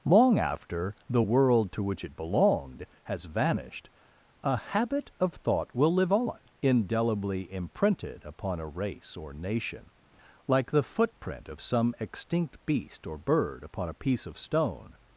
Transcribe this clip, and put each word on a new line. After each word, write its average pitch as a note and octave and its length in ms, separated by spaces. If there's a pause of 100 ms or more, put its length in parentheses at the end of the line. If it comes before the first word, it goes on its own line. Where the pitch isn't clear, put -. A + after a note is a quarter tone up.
Long G#3 360
after E2+ 560 (140)
the A#2+ 120
world A#2 540
to G#2 100
which G2 200
it D2+ 120
belonged E2 720 (180)
has F#2 220
vanished, G2+ 640 (520)
a C3+ 140
habit - 680
of F3+ 140
thought F2+ 400
will D3 200
live F3+ 180
on, A3+ 280 (220)
indelibly G#2+ 880
imprinted F#2 760
upon E2+ 340
a D#2+ 80
race F2+ 500
or D#2 160
nation, G#2 560 (580)
like C3 220
the D3 140
footprint - 680
of D#2 120
some A#2 380
extinct - 680
beast A#2 420
or D#2 100
bird F2 460
upon F2+ 260
a D#2 40
piece - 320
of E2 120
stone. E2+ 600 (180)